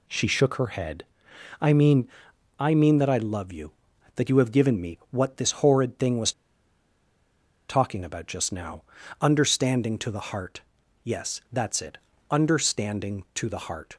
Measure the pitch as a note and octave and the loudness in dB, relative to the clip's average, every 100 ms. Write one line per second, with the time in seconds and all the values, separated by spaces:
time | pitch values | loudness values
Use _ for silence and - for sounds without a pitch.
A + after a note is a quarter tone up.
0 | _ - G#2+ - C3 - A#2+ - E2 D2+ | _ -4 -2 2 0 0 -6 -4 -8 -10
1 | - _ _ - - - D3+ D3 D3 C#3 | -16 _ _ -20 -20 -2 4 6 6 4
2 | A#2 - - _ _ - C#3+ D#3 D3+ D3+ | 2 -14 -20 _ _ -4 0 4 4 4
3 | C#3 B2+ A2 G#2 F#2+ E2 D#2 _ _ _ | 2 0 0 -6 -8 -12 -14 _ _ _
4 | _ - B2 C3+ A#2 B2+ C#3 G#2+ F2 E2+ | _ -4 2 4 4 4 4 2 -4 -10
5 | _ B2 C3+ - B2+ - D3 C3+ B2+ - | _ -2 -2 -2 -6 2 4 4 2 0
6 | B2+ A#2+ A2 - _ _ _ _ _ _ | -2 0 -4 -6 _ _ _ _ _ _
7 | _ _ _ _ _ _ - C3+ B2+ G2+ | _ _ _ _ _ _ -2 0 0 -2
8 | F2 E2+ E2 F2+ - F#2 E2+ - _ - | -8 -10 -10 -8 -6 -6 -10 -14 _ -20
9 | - - D3 D3 D3 - C3 B2+ A2 A2 | -18 0 2 4 2 2 0 0 -2 -4
10 | - G2+ - G#2 F2+ - _ _ _ _ | -6 -8 -8 -8 -8 -16 _ _ _ _
11 | A#2+ F#2+ - - _ B2 A2 - D#2 - | -8 -6 -6 -10 _ -4 -4 -6 -8 -16
12 | _ _ _ D3 D#3 D#3 - - G#2 G#2 | _ _ _ 0 2 2 0 -2 -4 -4
13 | G2+ G2+ - - G#2+ G2+ - D#2+ D2+ | -6 -8 -10 -8 -6 -6 -8 -10 -12